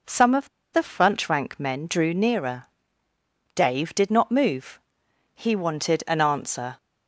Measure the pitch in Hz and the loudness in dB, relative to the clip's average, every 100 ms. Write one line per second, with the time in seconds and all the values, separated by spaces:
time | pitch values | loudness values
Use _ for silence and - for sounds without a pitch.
0 | - - 247 262 - _ _ 330 - - | -12 2 4 4 -2 _ _ -4 -4 2
1 | 185 - - 147 - - 143 131 165 175 | 2 2 -2 -2 -2 -6 -6 -6 -4 0
2 | 160 175 226 226 131 123 - _ _ _ | 0 2 0 0 -4 -8 -14 _ _ _
3 | _ _ _ _ _ - 143 127 165 - | _ _ _ _ _ 0 0 0 -4 0
4 | 202 220 - 254 254 131 - - _ _ | 2 2 2 2 0 -2 -10 -20 _ _
5 | _ _ _ _ 226 214 170 151 - 160 | _ _ _ _ -2 0 -2 -4 -2 -2
6 | - 160 151 143 - - 123 131 _ _ | 0 0 2 0 -6 -8 -8 -12 _ _